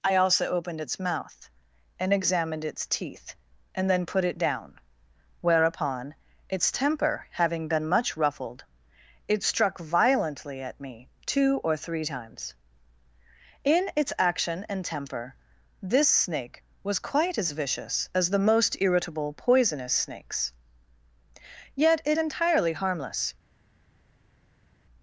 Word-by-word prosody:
I 195 0 +3
also 185 -1 +5
opened 175 -2 -3
its 150 +1 -4
mouth 180 -3 -5 0.5
and 185 +2 -1
examined 170 -5 +1
its 155 - -4
teeth, - - -4 0.4
and 190 0 0
then 180 -2 +2
put 190 0 0
it 180 - -2
down, - - -2 0.6
whereupon, 160 -5 +1 0.3
its 190 -3 +2
temper 300 +2 0
having 165 -2 -1
been 155 -1 0
much 180 +5 +1
ruffled, 145 -5 -2 0.6
it 210 -1 +1
struck 195 - +2
violently 160 - +1
at 130 +1 -9
me 130 -3 -12 0.2
two 275 -1 +2
or 160 -1 +1
three 165 0 -5
times. 130 -7 -7 1.1
In 335 +7 +3
its 300 -2 +1
action 175 +1 +1
and 195 -2 -4
temper 140 -7 -6 0.5
this 265 +10 +4
snake 150 -9 +2 0.2
was 200 -1 -1
quite 325 - 0
as 175 -7 +1
vicious 145 -2 -2
as 180 -1 +3
the 200 - +3
most 220 +2 +4
irritable 170 -5 0
poisonous 155 - +3
snakes. - - -1 1.2
Yet 320 +2 +4
it 305 +1 +2
entirely 320 - +2
harmless. 180 -3 -2
175 Hz, 120 wpm, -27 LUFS, 155-210 Hz, 1.2 s, also